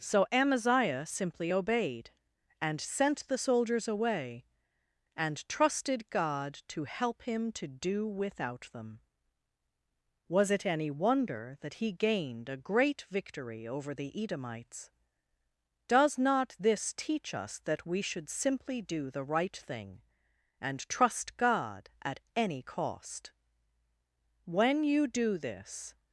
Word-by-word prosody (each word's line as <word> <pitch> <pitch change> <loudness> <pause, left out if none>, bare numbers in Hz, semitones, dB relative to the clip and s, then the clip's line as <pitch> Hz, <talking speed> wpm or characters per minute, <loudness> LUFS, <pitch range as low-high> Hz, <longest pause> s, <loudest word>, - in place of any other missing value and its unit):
So 200 -3 +4
Amaziah 250 - +4
simply 170 0 -2
obeyed, 190 - 0 0.5
and 155 -1 -1
sent 285 +1 +1
the 265 - +1
soldiers 235 -3 +2
away, 205 - -2 0.7
and 155 -2 -2
trusted 270 -6 +2
God 140 -2 -1
to 155 -3 -5
help 240 - -3
him 225 -2 -2
to 175 -5 -7
do 185 +11 -2
without 195 - -5
them. 110 -2 -13 1.3
Was 200 +4 +4
it 200 0 +2
any 155 -5 0
wonder 145 - 0
that 150 -2 -9
he 225 -1 -2
gained 170 - 0
a 135 - -5
great 245 - +2
victory 125 - -6
over 145 +3 -6
the 145 +9 -6
Edomites? 125 - -8 1.0
Does 270 +3 +7
not 260 0 +3
this 215 +2 +2
teach 310 -1 -3
us - - -6
that 155 -3 -1
we 175 +3 -1
should 180 -6 -4
simply 265 - -1
do 160 -9 -5
the 140 +1 -5
right 160 +6 0
thing, 100 -5 -11 0.6
and 135 +1 -5
trust 250 -3 +2
God 200 - +1
at 135 -1 -4 0.2
any 200 - +1
cost? - - -6 1.1
When 240 - +4
you 295 0 +4
do 230 -5 +1
this 95 - -9
190 Hz, 125 wpm, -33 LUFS, 140-235 Hz, 1.3 s, Does